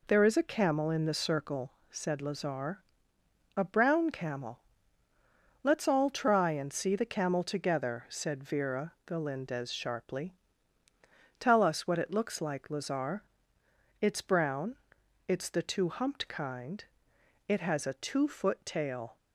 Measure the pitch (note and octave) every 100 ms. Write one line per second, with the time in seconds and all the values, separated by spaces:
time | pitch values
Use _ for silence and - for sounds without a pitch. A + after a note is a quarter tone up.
0 | - G#3 G#3 E4 - - F#3 D3+ D#3 D#3+
1 | D#3 D3+ - D#3 - C#3 B2+ _ _ -
2 | - D3 C#3+ C#3+ D3 C3+ C#3 G3 _ _
3 | _ _ _ _ _ - F#3+ G#3+ B3+ D#4+
4 | E4 - E3 C#3 A#2+ A#2+ _ _ _ _
5 | _ _ _ _ _ _ C4+ D#4 - C4+
6 | C#4 - C4+ G3+ F3 D3+ C#3+ - F#3+ G3
7 | A#3 - F3+ F3+ F3 F#3+ F3+ D#3+ B2+ A#2
8 | - - E3 C#3 C#3 D3 C#3 C3 E3 _
9 | - E3 D3 C3+ C3 B2 A#2+ - B2+ A#2
10 | - C3 F3+ _ _ _ _ _ _ _
11 | _ _ _ _ B3+ A3+ F3+ D#3 - E3+
12 | - G3+ A3+ - D#3 C#3 - D3 - C3+
13 | C3 G#3 _ _ _ _ _ _ _ _
14 | G#3 G#3 - F#3 D3 C3+ F#3+ C4+ _ _
15 | _ _ - F3+ - F3 - - F3 -
16 | C4 C#4 - - C#3+ B2+ B2 G3+ - _
17 | _ _ _ _ - G3+ F3 D3+ C3+ -
18 | - C4+ C#4+ - F#3+ - - E3+ C#3+ B2
19 | A#2 - _